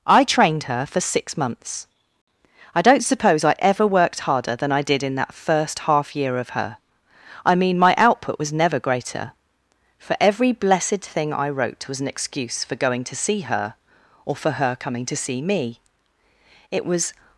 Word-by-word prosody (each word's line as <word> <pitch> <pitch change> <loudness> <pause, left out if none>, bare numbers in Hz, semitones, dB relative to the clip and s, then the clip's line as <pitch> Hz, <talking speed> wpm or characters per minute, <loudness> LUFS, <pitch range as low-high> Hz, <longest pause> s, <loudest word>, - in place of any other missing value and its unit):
I - - +8
trained 180 - +3
her 125 0 -3
for 185 +5 -3
six 465 - -2
months. - - -5 0.9
I 170 - +3
don't 250 +5 +7
suppose 220 - +3
I 150 -1 +4
ever 195 +3 +3
worked 185 -5 +2
harder 125 -3 -1
than 145 +2 -3
I 140 +1 +2
did 145 -1 0
in 135 -1 -3
that 130 - -4
first 155 -2 -1
half 145 -2 +1
year 135 -3 -2
of 125 -2 -6
her. - - -5 0.7
I 180 - +6
mean 185 0 +2
my 180 0 +7
output 230 -7 +3
was 150 0 -4
never 160 -3 +2
greater. 125 -2 -4 0.6
For - - -4
every 240 +6 +4
blessed 195 -2 +1
thing 150 -4 -4
I 140 0 -2
wrote 135 -3 -4
was 135 0 -6
an 140 - -4
excuse 125 -3 -5
for - - -6
going 125 -2 -1
to 135 - -10
see 205 +10 -1
her, 105 - -4 0.5
or - - -5
for - - -1
her 125 0 -1
coming 120 0 -6
to 150 - -4
see 130 -3 -4
me. 140 -10 -3 0.9
It - - -3
was 175 +1 -1
150 Hz, 185 wpm, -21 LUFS, 135-185 Hz, 0.9 s, I